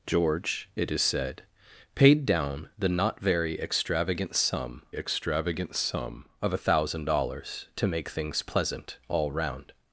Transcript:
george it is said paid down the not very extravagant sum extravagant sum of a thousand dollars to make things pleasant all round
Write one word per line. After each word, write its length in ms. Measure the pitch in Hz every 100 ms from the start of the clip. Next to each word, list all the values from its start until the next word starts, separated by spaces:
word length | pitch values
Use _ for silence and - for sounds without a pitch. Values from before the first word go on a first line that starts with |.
| -
george 600 | 85 82 80 - - -
it 160 | - 78
is 100 | 78
said 420 | - 78 65 - - _ - - -
paid 300 | - 139 151
down 440 | 131 87 71 71 80 -
the 100 | 95
not 300 | 90 98 -
very 400 | 98 87 80 82
extravagant 720 | 82 - - 82 85 90 95
sum 460 | - - 78 62 64 - 76
extravagant 800 | - - - 78 80 85 87
sum 500 | - - 85 58 57 - _
of 120 | 104
a 60 | 90
thousand 460 | - 82 78 80
dollars 640 | 76 73 64 67 - - - -
to 100 | 101
make 220 | 82 -
things 340 | - 78 -
pleasant 540 | - 98 82 - - - _
all 220 | 85 73
round 440 | 73 78 67 69 - _